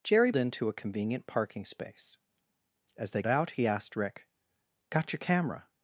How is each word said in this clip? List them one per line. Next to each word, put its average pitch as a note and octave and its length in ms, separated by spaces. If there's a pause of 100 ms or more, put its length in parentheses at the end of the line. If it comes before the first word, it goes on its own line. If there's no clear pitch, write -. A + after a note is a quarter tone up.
Jerry A#3+ 320
into B2 340
a G#2 40
convenient G#2+ 540
parking G#2 380
space. - 540 (760)
As A2 160
they G#2 140
out, C#3+ 260
he A#2+ 160
asked G#2 280
Rick, G#2 340 (600)
"Got - 240
your D3 60
camera?" F3 480 (160)